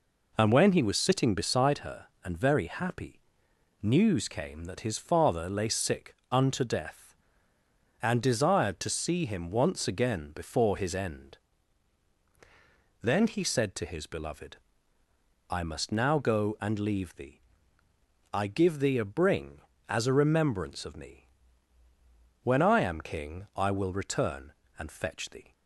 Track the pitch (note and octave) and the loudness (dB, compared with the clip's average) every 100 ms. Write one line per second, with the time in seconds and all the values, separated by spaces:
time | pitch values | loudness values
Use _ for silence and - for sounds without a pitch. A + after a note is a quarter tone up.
0 | _ _ _ - G#2+ B2 G3+ F3+ A2 F#2+ | _ _ _ 2 6 8 6 6 2 0
1 | - F#3 B2 F2+ - B2+ C3+ D3 C#2+ B1 | 0 2 2 0 0 2 2 0 -6 -14
2 | - _ F#2+ E2+ C3 C#3+ D#2+ - F3+ - | -18 _ -10 -2 2 2 -2 -6 -8 -8
3 | C#2 - _ _ _ _ _ _ G2+ C#3 | -14 -16 _ _ _ _ _ _ 2 4
4 | A3 C#3 - - D2 D2+ E2+ F#2 A2 G#2+ | 4 2 -2 -8 -10 -10 -12 -6 -6 -6
5 | - E3+ D3 E2 F2 G2+ A2 - - A#2 | 0 4 4 2 -4 -2 -2 -2 -2 -4
6 | - _ _ B2+ C3 - A#2+ G#2+ D#2 - | -6 _ _ 2 2 0 -2 -2 -4 -16
7 | - _ _ _ _ _ _ _ _ _ | -20 _ _ _ _ _ _ _ _ _
8 | A2+ A#2+ B2+ A2+ D3+ G3 A2 F2+ G#2+ - | 0 2 2 2 4 4 2 -2 -6 -4
9 | - F3 C#3+ F#2+ E2+ G#2+ D#3+ - - F#2 | -2 -2 -2 -4 -4 0 0 0 -6 0
10 | B2 G2 D2 D2+ - C3 A2+ F#2 F#2 F#2 | -2 -2 -8 -14 -4 2 2 2 -2 -4
11 | F#2+ C#2 C2+ - _ _ _ _ _ _ | -6 -8 -18 -20 _ _ _ _ _ _
12 | _ _ _ _ - - _ _ _ _ | _ _ _ _ -20 -20 _ _ _ _
13 | G#2 D#3+ A3+ - F3+ - G#2 - E2+ E2 | 0 2 2 0 -2 0 -2 -4 -8 -8
14 | - D#2+ D#2 C#2+ C#2+ - _ _ _ _ | -8 -10 -10 -10 -16 -20 _ _ _ _
15 | _ _ _ _ _ F2+ E2 D#2+ - G#2+ | _ _ _ _ _ -4 -4 -6 -4 0
16 | C3 D#3 C3 G#2+ G#2 G#2+ G#2 G#2+ G#2 G2 | 2 2 2 0 0 -2 -4 -2 -2 -2
17 | F2+ - C#2 _ _ _ _ _ _ _ | -6 -12 -18 _ _ _ _ _ _ _
18 | _ _ _ G2 G#2 G#2 F3 D3+ C#3 B2+ | _ _ _ -4 -2 2 2 4 0 0
19 | G#2 B2 F#3+ A2+ C#2 C#2 _ _ - G#2+ | -2 0 2 0 -4 -18 _ _ -4 0
20 | A#2+ C3 D3 D#3+ D#3 F#2+ D2 - E2 D#2 | 2 4 4 4 2 -2 -6 -8 -12 -12
21 | C2+ - _ _ _ _ _ _ _ _ | -18 -20 _ _ _ _ _ _ _ _
22 | _ _ _ _ A#2+ C3 F3+ A3+ A2 E2 | _ _ _ _ 0 2 4 4 0 -4
23 | - E2+ D2 F2 G2+ - G2 G2 F#2+ F#2+ | -8 -8 -8 -12 -12 -2 -2 0 -2 -4
24 | - - G#2+ C#2 C#2 _ _ - D#2+ - | -4 -2 -2 -4 -14 _ _ -14 -14 -8
25 | D#2+ - - - - _ | -8 -8 -14 -14 -20 _